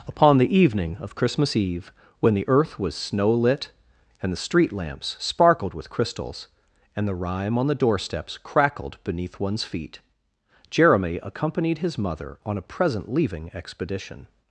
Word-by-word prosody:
Upon 150 -3 +7
the 125 +9 +4
evening 105 - +4
of 100 - -12
Christmas 125 +3 +1
Eve, 90 -5 -2 0.3
when 115 - +5
the 100 -1 -1
earth 140 +4 +3
was - - -3
snow 105 +1 0
lit, 120 +4 +1 0.5
and 95 - -2
the 90 - -4
street 170 - +3
lamps 80 -9 -6
sparkled 170 - +4
with - - -11
crystals, - - -5 0.5
and 105 0 -2
the 100 - -3
rime 95 +5 -3
on 125 +3 +1
the 150 - +1
doorsteps 110 -7 -1
crackled - - 0
beneath 90 +1 -6
one's 100 +3 -2
feet, 80 -5 -9 0.7
Jeremy 90 -3 +5
accompanied 155 - -2
his 175 -2 -3
mother 90 -8 -6
on 105 -1 -3
a - - -6
present - - -2
leaving 80 +2 -2
expedition. - - -9
105 Hz, 155 wpm, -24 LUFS, 90-140 Hz, 0.7 s, Upon